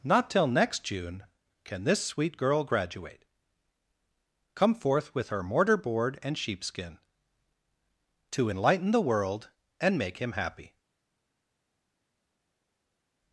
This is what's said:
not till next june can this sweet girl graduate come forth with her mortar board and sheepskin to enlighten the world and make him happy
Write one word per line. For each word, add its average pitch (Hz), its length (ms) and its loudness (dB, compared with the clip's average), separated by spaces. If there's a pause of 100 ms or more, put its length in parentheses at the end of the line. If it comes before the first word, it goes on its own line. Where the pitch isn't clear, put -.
not 202 260 2
till 175 180 4
next 151 360 2
june 92 420 -8 (380)
can 95 200 -8
this 165 200 2
sweet 156 340 -4
girl 143 260 2
graduate 95 640 -4 (1300)
come 220 200 4
forth 139 400 0
with 123 140 -2
her 98 140 -4
mortar 170 340 2
board 123 440 -2
and 143 160 -4
sheepskin 90 640 -8 (1300)
to 120 180 0
enlighten 156 440 2
the 233 100 4
world 107 480 0 (300)
and 185 180 2
make 92 200 -2
him 120 160 -6
happy - 400 -8 (2500)